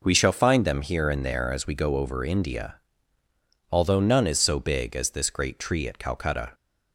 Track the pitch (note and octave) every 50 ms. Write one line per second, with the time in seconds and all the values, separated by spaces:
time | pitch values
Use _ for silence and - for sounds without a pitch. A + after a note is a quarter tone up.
0 | - F#2+ F2+ - - F#2+ - - A#2+ B2 C3+ B2+ G2+ D#2+ C#2+ C#2 D2 C#2+ F2+ E2
1 | D#2 D2 C#2+ C#2 C2 C2 B1 B1 B1 B1 C2 C2+ - - D2 C#2+ D#2+ D2 C#2+ C#2
2 | C#2 B1 B1+ B1+ B1+ D2 F2+ G2+ F2+ D2 B1 A1 - - - _ _ _ _ _
3 | _ _ _ _ _ _ _ _ _ _ _ _ _ _ - F2 F2 F#2+ G2 G2
4 | G2 G#2+ B2 C3+ A#2 E2 C#2+ - - - D2+ C#2 - D#2+ C#2+ C2 B1 A#1 - C2
5 | B1+ - - D2 C#2 - _ - C#2 C2 - _ - - F2 E2 C2+ A1+ - _
6 | - B1+ A#1+ - - D#2 C#2+ B1 A1+ - - _ _ _ _ _ _ _